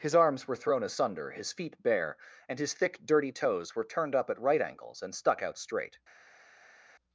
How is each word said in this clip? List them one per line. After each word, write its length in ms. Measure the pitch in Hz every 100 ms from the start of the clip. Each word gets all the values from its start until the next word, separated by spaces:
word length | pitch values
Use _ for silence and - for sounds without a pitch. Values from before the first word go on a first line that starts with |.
His 140 | 151
arms 320 | 165 160 135 -
were 80 |
thrown 260 | 120 - 135
asunder, 480 | 101 - 127 85 69
his 240 | - 104
feet 300 | - 165 -
bare, 340 | 127 104 78 - - - -
and 80 | 131
his 160 | 143
thick, 320 | - 180 -
dirty 260 | 117 151 139
toes 440 | 123 139 92 85
were 80 | 117
turned 320 | 110 - 151
up 160 | 131 117
at 100 | 107
right 200 | 127 151
angles 420 | 85 65 60 -
and 100 | 95
stuck 300 | - - 117
out 160 | 90 -
straight. 400 | - 107 64 - - - - - - - - - - - _